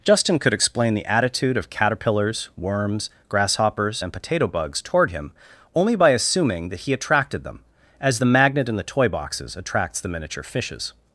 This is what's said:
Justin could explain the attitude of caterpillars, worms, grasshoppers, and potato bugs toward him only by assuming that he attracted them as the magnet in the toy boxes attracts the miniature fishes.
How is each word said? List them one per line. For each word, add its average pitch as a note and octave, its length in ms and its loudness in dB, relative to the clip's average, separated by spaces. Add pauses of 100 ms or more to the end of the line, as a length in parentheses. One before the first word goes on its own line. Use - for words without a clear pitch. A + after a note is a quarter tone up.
Justin G3 360 4
could - 140 4
explain A2+ 420 0
the G#2 100 -2
attitude B2 520 0
of F#2+ 120 -4
caterpillars, G#2+ 880 0
worms, G2+ 540 -4 (160)
grasshoppers, G#2 720 0
and F2+ 140 -6
potato D#3 320 -2
bugs D#2+ 360 -4
toward F3 300 2
him D2 200 -8 (420)
only G#3 220 2
by F3 160 6
assuming A2 580 0
that F#2 120 -10
he C#3 120 -2
attracted B2+ 500 -2
them B1 180 -14 (380)
as C3+ 200 0
the B2+ 80 2
magnet C3 420 4
in A2 80 -2
the F#2 80 -4
toy A2+ 240 0
boxes D2 480 -6
attracts F2+ 440 -4
the - 80 -8
miniature D#2+ 360 -8
fishes. - 480 -8 (220)